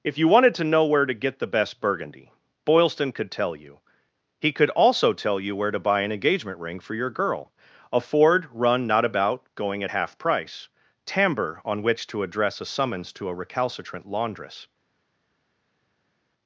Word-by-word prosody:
If 150 -1 -4
you 160 +1 +4
wanted 240 +6 +7
to 170 - -2
know 160 0 +4
where 150 -2 +4
to 130 - -2
get 135 +3 -4
the - - -3
best - - -1
Burgundy, - - -4 0.3
Boylston 155 -3 +4
could - - -6
tell - - -3
you; 75 -1 -22 0.6
he 155 - +2
could 150 0 +3
also 245 0 +5
tell 100 -2 -2
you 100 +1 -5
where 105 +1 -1
to - - -2
buy 100 -1 +1
an 100 +2 -2
engagement 105 - -1
ring 85 +2 -9
for 105 - -9
your 125 +3 -3
girl, - - -3 0.4
a 125 - +3
Ford 155 +7 +4
run 120 +1 +1
not 110 +1 +4
about 105 +2 0
going 100 0 -4
at 95 - -4
half - - -3
price, - - -3 0.4
timbre - - 0
on 105 0 -4
which 115 0 0
to 105 -3 -5
address 100 +2 -2
a - - -7
summons 120 -10 -4
to - - -10
a 90 - -5
recalcitrant 125 +6 -6
laundress. 105 0 -7
115 Hz, 180 wpm, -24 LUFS, 100-145 Hz, 0.6 s, wanted